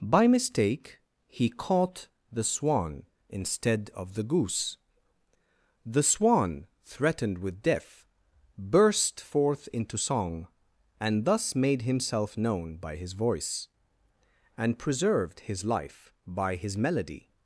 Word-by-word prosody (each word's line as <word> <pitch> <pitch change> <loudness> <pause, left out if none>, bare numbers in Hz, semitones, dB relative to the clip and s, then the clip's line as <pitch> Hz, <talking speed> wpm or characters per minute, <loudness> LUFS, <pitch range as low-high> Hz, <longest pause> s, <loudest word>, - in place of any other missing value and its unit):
By 220 - +6
mistake 245 - +2 0.3
he 120 - 0
caught 185 - -1 0.2
the 115 -1 -3
Swan 110 - 0 0.3
instead 105 +2 -1
of 95 0 -11
the 110 - -2
Goose. 105 - 0 1.1
The 125 +6 +2
Swan, 145 - +4 0.2
threatened 125 - -1
with 95 +1 -7
death, - - -2 0.5
burst 205 - +5
forth 145 0 0
into 115 -2 -5
song 85 -4 -1 0.5
and 110 0 0
thus 220 -3 +2
made 135 -1 +2
himself 120 -4 -1
known 95 -8 -2
by 80 -3 -10
his 90 +2 -9
voice, 115 +4 -2 0.9
and 115 0 0
preserved 155 - 0
his 100 -5 -6
life - - -4
by 95 +1 -2
his 100 +2 -6
melody. 110 - -3
115 Hz, 115 wpm, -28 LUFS, 95-145 Hz, 1.1 s, By